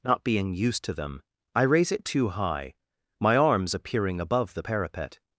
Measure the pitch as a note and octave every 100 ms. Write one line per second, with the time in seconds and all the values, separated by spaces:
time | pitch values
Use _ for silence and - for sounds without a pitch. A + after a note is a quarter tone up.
0 | B2+ B2 - G#2+ G2 F2+ A#2+ A2+ - E2
1 | D2 C#2 _ _ _ A#2+ C3 D#3+ F3 -
2 | - C#3 A2 F2+ F#2 D2 C2+ _ _ _
3 | _ _ G#2+ B2 D#3 G#2+ F#2 F#2 - A#2
4 | G2 F2 E2 B2 A2 - - G#2+ E2+ -
5 | C#2 - _